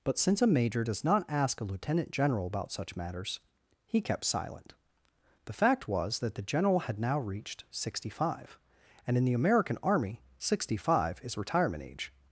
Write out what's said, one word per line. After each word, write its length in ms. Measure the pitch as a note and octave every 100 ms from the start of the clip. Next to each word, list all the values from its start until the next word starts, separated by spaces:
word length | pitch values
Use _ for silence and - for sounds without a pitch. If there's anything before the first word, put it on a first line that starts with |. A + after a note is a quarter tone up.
But 140 | - -
since 240 | - G3
a 60 | A#3+
major 360 | C#3 A#2 A#2
does 220 | A#2 G#2
not 220 | D3+ G3+ -
ask 320 | D3 C3+ -
a 40 |
lieutenant 460 | G#2 F#2+ - E3 -
general 360 | - C#3+ A2+ F2+
about 240 | G2 F#2
such 260 | - F#2+ F2+
matters, 440 | F2 F2+ G2 - _ _ _ _
he 160 | _ A3+
kept 240 | G#3+ -
silent. 500 | - G2 F2+ - - _ _ _ _ _ _ _
The 80 | -
fact 360 | - A#3 C4 -
was 320 | F#2+ F2 -
that 160 | A#2 -
the 60 |
general 380 | G2 C#3+ G3 F3+
had 200 | - G#2
now 200 | A#2 D3
reached 440 | A2 G2 - - -
sixty 380 | - A#2 - A2
five, 500 | - D#3+ C3+ - - _ _ _ - -
and 100 | B2
in 80 | B2+
the 80 |
American 440 | A#2+ D#3+ A#3 - B2
Army, 400 | F3+ G3 G2 A#2 _ _
sixty 400 | - G3+ - G#2+
five 420 | - D#3+ E2 D#2+
is 120 | B2+ -
retirement 460 | G2 E3+ D#3 D#2
age. 300 | C2+ C2 - _ _